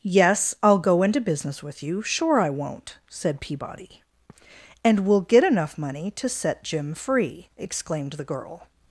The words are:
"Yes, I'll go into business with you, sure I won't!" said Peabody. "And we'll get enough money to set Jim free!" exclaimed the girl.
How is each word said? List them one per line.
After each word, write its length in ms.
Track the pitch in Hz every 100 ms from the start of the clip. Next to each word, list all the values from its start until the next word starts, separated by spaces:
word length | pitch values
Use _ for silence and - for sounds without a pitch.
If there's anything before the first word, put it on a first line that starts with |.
"Yes, 520 | 196 190 180 208 - -
I'll 160 | 208 202
go 240 | 190 175
into 180 | 190 277
business 400 | 214 151 143 139
with 220 | 147 -
you, 180 | 143 185
sure 380 | - - 330 277
I 100 | 160
won't!" 480 | 139 139 - - - _
said 320 | - 170 143
Peabody. 600 | - 143 - - 185 - _ _ _ - _ - - _
"And 180 | 233 208
we'll 200 | 190 202
get 220 | 175 233
enough 340 | 370 220 151 -
money 320 | 147 139 185
to 160 | - 254
set 360 | - 190 -
Jim 320 | - 160 147
free!" 540 | 160 - 262 156 170 - -
exclaimed 560 | 151 - - 156 139
the 100 | 147
girl. 440 | 139 139 - 170 - _ _